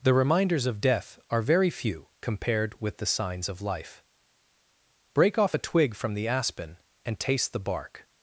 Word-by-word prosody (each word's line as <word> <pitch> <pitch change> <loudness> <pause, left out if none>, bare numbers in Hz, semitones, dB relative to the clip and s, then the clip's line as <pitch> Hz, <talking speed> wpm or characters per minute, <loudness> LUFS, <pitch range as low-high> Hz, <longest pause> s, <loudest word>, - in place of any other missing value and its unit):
The 130 -2 +6
reminders 155 +3 +3
of 115 -5 -2
death 125 -2 +1
are 115 -1 +1
very 180 - +5
few 95 - -5
compared 110 0 -2
with 105 -1 -4
the 105 - -6
signs 90 -3 0
of 100 -1 -9
life. 95 -5 -6 1.1
Break 205 - +5
off 205 -3 +4
a - - +1
twig 155 -9 +2
from 105 +1 -4
the 105 +2 -3
aspen 115 -10 -2 0.3
and 110 -4 -4
taste 135 -1 +1
the 120 - -4
bark. 95 - -7
115 Hz, 175 wpm, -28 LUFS, 105-135 Hz, 1.1 s, The